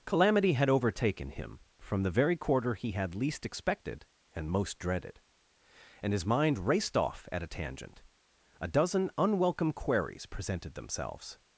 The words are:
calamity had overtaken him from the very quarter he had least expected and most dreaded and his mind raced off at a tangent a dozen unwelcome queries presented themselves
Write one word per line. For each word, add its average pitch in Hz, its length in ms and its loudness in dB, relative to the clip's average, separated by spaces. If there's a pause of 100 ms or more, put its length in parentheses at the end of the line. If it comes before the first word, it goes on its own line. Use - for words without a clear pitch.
calamity 196 480 4
had 131 160 4
overtaken 117 600 2
him 55 300 -10 (180)
from 98 260 -2
the 95 80 2
very 143 240 4
quarter 127 380 0
he 107 180 -4
had 92 240 -4
least 135 300 -4
expected - 600 -6 (300)
and 80 160 -4
most 95 300 -2
dreaded 90 420 -4 (840)
and 101 100 0
his 95 120 0
mind 120 420 2
raced 170 300 0
off 78 360 0
at 87 100 -4
a 82 40 -8
tangent - 560 -10 (580)
a 85 60 -4
dozen 170 500 2
unwelcome 175 560 2
queries - 540 -2
presented 82 480 -6
themselves - 640 -8 (180)